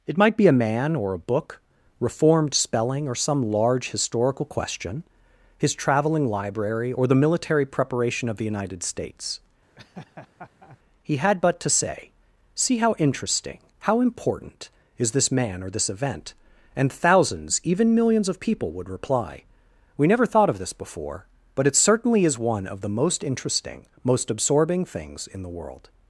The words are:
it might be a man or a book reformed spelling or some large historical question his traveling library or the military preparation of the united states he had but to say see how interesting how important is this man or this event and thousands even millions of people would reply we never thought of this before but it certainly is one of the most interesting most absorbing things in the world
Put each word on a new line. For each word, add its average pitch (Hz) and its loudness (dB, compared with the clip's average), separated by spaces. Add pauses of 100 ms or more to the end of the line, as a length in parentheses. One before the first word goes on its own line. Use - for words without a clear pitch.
it 151 -4
might 214 4
be 202 6
a 131 6
man 117 0
or 101 -2
a 90 -6
book - -4 (380)
reformed 156 2
spelling 131 -2
or 123 -6
some 143 0
large 113 0
historical 131 -2
question - -8 (540)
his - 0
traveling 151 0
library 107 -4
or 127 0
the 131 4
military 151 2
preparation 123 -2
of 110 -6
the 113 -6
united 98 -6
states - -10 (1600)
he 151 -2
had 185 0
but 175 2
to 147 -4
say - -4 (420)
see - 0
how 220 2
interesting - -2 (220)
how 226 2
important - -4 (280)
is 120 0
this 135 0
man 110 -2
or 92 -8
this 104 -4
event 107 -6 (420)
and 131 0
thousands 135 2
even 226 2
millions 220 2
of 175 -6
people 117 -2
would 90 -10
reply 92 -4 (520)
we 143 4
never 233 4
thought 208 4
of 104 -4
this 92 -8
before 73 -10 (280)
but 135 2
it 139 4
certainly 226 4
is 135 2
one 113 0
of 95 -10
the 104 -4
most 131 0
interesting 123 -6 (180)
most 123 2
absorbing 156 2
things 73 -10
in 98 -12
the 87 -10
world 65 -12 (220)